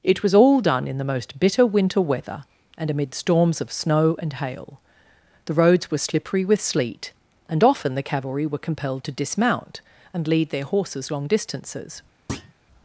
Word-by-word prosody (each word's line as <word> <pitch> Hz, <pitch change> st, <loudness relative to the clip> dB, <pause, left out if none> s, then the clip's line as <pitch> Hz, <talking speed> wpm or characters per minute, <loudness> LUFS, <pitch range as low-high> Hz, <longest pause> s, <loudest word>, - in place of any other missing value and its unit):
It 185 Hz, +2 st, +2 dB
was 200 Hz, -1 st, +1 dB
all 260 Hz, +6 st, +8 dB
done 165 Hz, -, +1 dB
in 135 Hz, -, -6 dB
the 135 Hz, -, -4 dB
most 135 Hz, 0 st, -6 dB
bitter 195 Hz, +6 st, +4 dB
winter 200 Hz, -4 st, +2 dB
weather 140 Hz, -3 st, -4 dB, 0.3 s
and 160 Hz, -1 st, -6 dB
amid 145 Hz, -3 st, -3 dB
storms 170 Hz, 0 st, +2 dB
of -, -, -7 dB
snow 160 Hz, +1 st, +2 dB
and 155 Hz, -3 st, -6 dB
hail. 135 Hz, +1 st, -9 dB, 0.6 s
The 160 Hz, -, -4 dB
roads 170 Hz, +2 st, +4 dB
were 150 Hz, -, -1 dB
slippery 165 Hz, +6 st, -1 dB
with 210 Hz, +1 st, +2 dB
sleet, 120 Hz, -3 st, -3 dB, 0.3 s
and 160 Hz, +3 st, 0 dB
often 235 Hz, -, +4 dB
the 135 Hz, +1 st, -4 dB
cavalry 140 Hz, +1 st, -4 dB
were 150 Hz, -1 st, -5 dB
compelled 135 Hz, -4 st, -6 dB
to 155 Hz, -, -7 dB
dismount 200 Hz, -, -2 dB, 0.3 s
and 165 Hz, -4 st, -5 dB
lead 160 Hz, -1 st, +1 dB
their 140 Hz, -1 st, -5 dB
horses 150 Hz, -6 st, -4 dB
long 145 Hz, -1 st, -5 dB
distances. 220 Hz, +7 st, -5 dB
155 Hz, 175 wpm, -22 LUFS, 140-185 Hz, 0.6 s, all